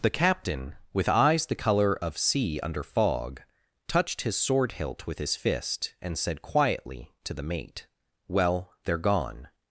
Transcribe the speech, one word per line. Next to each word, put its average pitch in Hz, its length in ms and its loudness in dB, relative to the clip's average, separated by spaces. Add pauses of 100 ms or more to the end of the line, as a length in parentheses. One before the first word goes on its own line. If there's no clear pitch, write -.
The 113 80 2
captain, 85 680 -2 (160)
with 95 140 2
eyes 147 380 4
the - 100 -2
color 104 400 4
of 82 220 -4
sea 92 460 0
under 78 180 -4
fog, 67 600 0 (460)
touched - 340 0
his 113 140 -2
sword 131 380 0
hilt 69 320 -6
with 80 140 -6
his 71 160 -2
fist - 680 -2
and 85 160 -6
said - 240 -4
quietly 73 720 -2 (120)
to - 120 -6
the 67 80 -6
mate, 78 420 -6 (420)
"Well, 90 460 0 (120)
they're 85 120 0
gone. 76 520 0 (200)